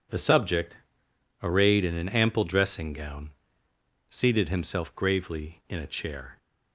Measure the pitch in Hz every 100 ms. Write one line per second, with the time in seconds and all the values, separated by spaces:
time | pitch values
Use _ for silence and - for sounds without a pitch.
0 | _ 95 - 156 95 85 - - _ _
1 | _ _ _ _ 92 92 101 104 90 85
2 | 87 113 113 110 87 92 98 - 80 73
3 | 73 71 76 _ _ _ _ _ _ _
4 | _ - 127 110 82 90 85 90 82 -
5 | 95 95 - 82 78 - _ 90 73 -
6 | 82 69 65 - _ _ _